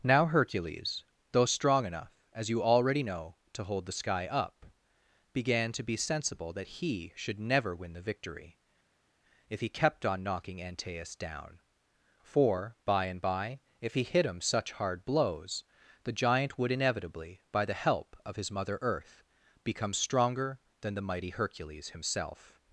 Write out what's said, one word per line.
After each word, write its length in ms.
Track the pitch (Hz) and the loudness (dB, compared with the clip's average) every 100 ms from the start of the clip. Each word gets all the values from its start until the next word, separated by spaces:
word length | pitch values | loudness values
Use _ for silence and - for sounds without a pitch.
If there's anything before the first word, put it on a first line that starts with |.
Now 220 | 127 139 | 6 6
Hercules 760 | 165 160 123 101 82 82 - - _ _ _ | 8 4 4 0 -2 -6 -8 -8 _ _ _
(though 140 | 123 | 4
strong 400 | 123 - 143 135 | 4 4 4 4
enough, 400 | 107 82 - _ _ | 2 -6 -10 _ _
as 160 | 113 107 | -8 -2
you 140 | 113 | 2
already 400 | 113 120 127 139 | 6 8 6 2
know, 320 | 120 90 80 - _ | 0 -4 -6 -14 _
to 120 | - | -10
hold 200 | 95 98 | -2 -2
the 140 | 92 - | -2 -6
sky 260 | - 92 | 0 0
up) 400 | 92 135 104 _ - _ _ _ _ _ _ | 0 -2 -2 _ -20 _ _ _ _ _ _
began 400 | 131 120 117 113 | -4 2 2 2
to 100 | - | -2
be 120 | 117 | -4
sensible 580 | 113 - 156 - - 82 | -2 0 -2 -2 -6 -8
that 260 | 98 95 - | -8 -10 -4
he 340 | 175 101 82 | -2 -2 -6
should 240 | - - 104 | -8 -6 -4
never 360 | 110 135 110 | 2 2 2
win 180 | 87 87 | -6 -8
the 80 | 85 | -6
victory, 560 | 95 - 90 80 78 _ _ _ _ _ _ _ _ _ _ | -6 -6 -8 -12 -16 _ _ _ _ _ _ _ _ _ _
if 140 | 107 | -6
he 80 | 117 | -6
kept 340 | - 156 - | 2 2 2
on 180 | 107 95 | -2 -2
knocking 380 | 95 92 - 92 | -2 -4 -6 -10
Antaeus 560 | 90 90 92 85 82 - | -10 -8 -8 -8 -10 -10
down; 460 | 82 76 73 87 _ _ _ _ _ _ | -10 -10 -14 -20 _ _ _ _ _ _
for, 540 | - 147 127 92 107 - | 0 4 6 4 -4 -6
by 220 | - 98 92 | 2 2 2
and 160 | 92 | -2
by, 400 | 92 92 107 131 _ _ | -2 -2 -4 -10 _ _
if 140 | 117 | -2
he 100 | 135 | -2
hit 220 | 120 175 147 | 2 2 2
him 160 | 90 | -2
such 300 | - 117 - | 0 0 -2
hard 340 | - 98 90 - | -4 -4 -4 0
blows, 580 | 147 120 80 92 - _ _ - - | 2 2 0 -8 -12 _ _ -20 -10
the 80 | - | -8
Giant 460 | 113 123 127 139 - | 0 2 4 0 -2
would 140 | 123 | 0
inevitably, 680 | 127 135 110 87 80 80 90 _ | 2 2 0 -6 -10 -12 -14 _
by 140 | 104 | -2
the 80 | 104 | 0
help 460 | 98 160 117 - - 107 | 0 0 0 -4 -14 -10
of 100 | 104 | -8
his 160 | 95 | -6
Mother 260 | 98 98 101 | -4 -4 -2
Earth, 420 | 127 90 - - _ _ _ _ | -2 -2 -6 -20 _ _ _ _
become 300 | - - 104 | -6 -4 -4
stronger 680 | 98 - 131 123 127 135 135 _ _ | -2 0 2 2 0 -6 -8 _ _
than 120 | 110 | -6
the 140 | 101 98 | -4 -4
mighty 220 | 90 90 | -4 -4
Hercules 600 | - 107 - 78 76 - | -2 -4 -4 -12 -10 -12
himself. 680 | 85 - - 76 76 - _ _ | -8 -4 -4 -4 -10 -20 _ _